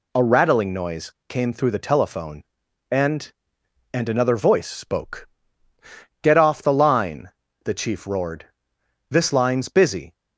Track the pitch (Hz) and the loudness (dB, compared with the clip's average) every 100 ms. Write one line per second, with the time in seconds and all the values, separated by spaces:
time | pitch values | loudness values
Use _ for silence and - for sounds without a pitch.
0 | _ 127 120 123 160 123 98 92 90 82 | _ 0 4 4 4 2 0 -4 -6 -8
1 | - _ _ 127 123 117 127 104 - 143 | -12 _ _ -4 -4 -2 -2 -2 0 0
2 | 101 90 80 76 _ _ _ _ _ 135 | 0 -4 -10 -14 _ _ _ _ _ -2
3 | 143 151 - _ _ _ _ _ _ 123 | 0 -2 -10 _ _ _ _ _ _ -6
4 | 113 113 123 117 165 120 - - - 90 | -2 0 0 2 2 2 -2 -16 -6 -6
5 | - - - _ _ _ _ _ - - | -6 -18 -18 _ _ _ _ _ -20 -20
6 | _ _ 151 156 156 151 151 139 147 127 | _ _ 2 4 4 2 0 4 4 2
7 | 92 71 95 _ _ _ - 101 - 98 | -2 -8 -18 _ _ _ -8 -6 -6 -6
8 | 98 98 87 80 - _ _ _ _ _ | -6 -6 -6 -10 -16 _ _ _ _ _
9 | _ 156 165 135 127 131 127 190 175 92 | _ -2 0 0 0 -2 0 2 2 0
10 | 71 _ _ | -12 _ _